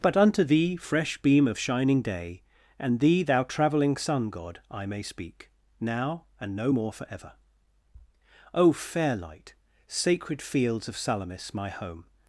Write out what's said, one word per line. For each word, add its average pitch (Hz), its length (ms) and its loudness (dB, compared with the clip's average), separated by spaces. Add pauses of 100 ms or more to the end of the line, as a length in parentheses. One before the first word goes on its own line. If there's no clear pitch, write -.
But 190 160 2
unto 208 260 6
thee, 160 340 4
fresh - 420 -4
beam 143 280 6
of 107 120 -2
shining 131 440 2
Day, 90 400 -6 (360)
And 120 220 0
thee, 170 240 4
thou 131 200 2
travelling 143 540 2
Sun 127 320 -2
god, 85 300 -12 (120)
I 101 140 -8
may 101 160 -6
speak - 480 -12 (300)
Now, 123 460 -4 (140)
and 101 160 -6
no 120 160 0
more 110 240 0
for - 160 -14
ever. 90 240 -14 (1200)
O 175 200 6
fair 151 420 -2
light! 85 400 -12 (320)
sacred - 540 -2
fields 120 480 -2
of 101 80 -10
Salamis 95 560 -6
my 101 160 -6
home 85 380 -12 (220)